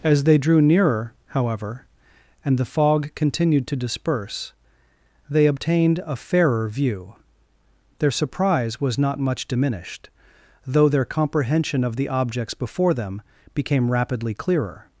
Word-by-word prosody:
As 150 -3 +4
they 155 0 +7
drew 155 +2 +4
nearer, 150 - +3
however, 115 -2 -4 0.6
and 135 -2 +2
the 130 - 0
fog 150 +2 +2
continued 150 -2 +1
to 145 - -3
disperse, 125 -2 -4 0.8
they 150 +1 +4
obtained 165 +3 +2
a 150 -3 -4
fairer 130 -6 +1
view. 110 -5 -3 0.9
Their 145 - +2
surprise 155 - -1
was 130 -4 -1
not 140 0 0
much 130 -2 -2
diminished, 125 - -3 0.6
though 150 +3 +4
their 140 -3 +1
comprehension 150 -2 0
of 120 -2 -3
the 135 0 -2
objects 125 -3 -3
before 175 +8 0
them 105 -4 -7 0.3
became 140 -5 0
rapidly 125 -2 -1
clearer. 145 - -3
140 Hz, 130 wpm, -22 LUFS, 120-155 Hz, 0.9 s, they